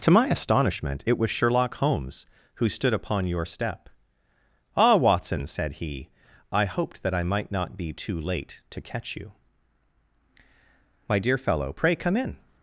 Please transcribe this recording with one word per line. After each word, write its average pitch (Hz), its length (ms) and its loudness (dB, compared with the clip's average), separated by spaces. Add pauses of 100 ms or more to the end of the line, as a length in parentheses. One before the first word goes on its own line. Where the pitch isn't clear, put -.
To - 100 6
my 226 180 6
astonishment 107 760 0
it 120 120 2
was 110 120 0
Sherlock 123 460 0
Holmes 101 500 -2 (300)
who 117 140 2
stood 123 240 0
upon 98 340 -2
your 87 180 -2
step. - 440 -6 (880)
"Ah, 233 180 6
Watson," 92 500 2
said 73 280 -4
he, 73 360 -8 (420)
"I 104 140 2
hoped - 380 -6
that 90 100 0
I 90 100 0
might 98 280 -2
not 92 240 -2
be 85 160 -4
too - 280 -4
late 80 500 -6
to - 120 -10
catch - 360 -8
you." 95 160 -14 (1800)
"My 104 100 4
dear 120 180 2
fellow, 71 360 -2
pray 170 240 0
come 175 180 -2
in." 240 220 -4 (260)